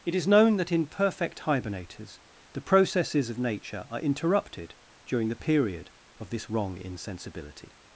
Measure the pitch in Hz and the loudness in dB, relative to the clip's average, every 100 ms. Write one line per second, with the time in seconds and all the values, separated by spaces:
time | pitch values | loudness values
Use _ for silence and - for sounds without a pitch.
0 | - 180 156 208 220 202 175 170 151 - | -2 0 6 8 8 4 2 0 0 0
1 | 196 - 165 - - 135 110 95 92 - | -2 0 -6 -4 0 0 0 -8 -10 -14
2 | 107 - - - - 143 - 190 190 190 | -16 -18 -20 -20 -12 -12 4 4 6 2
3 | 160 151 117 117 123 104 - 101 - 117 | 0 0 0 -2 -2 -2 -6 -12 -8 -4
4 | 135 139 165 196 - - 82 - - - | -2 0 2 0 -2 -14 -14 -16 -20 -20
5 | - 123 113 113 - 156 113 85 - - | -4 -2 0 -2 0 2 2 -4 -12 -20
6 | - - 104 113 - 110 98 92 92 90 | -20 -14 -8 -8 -4 -2 -2 -6 -10 -10
7 | - 90 95 85 73 - - - - | -10 -10 -10 -12 -14 -16 -20 -20 -20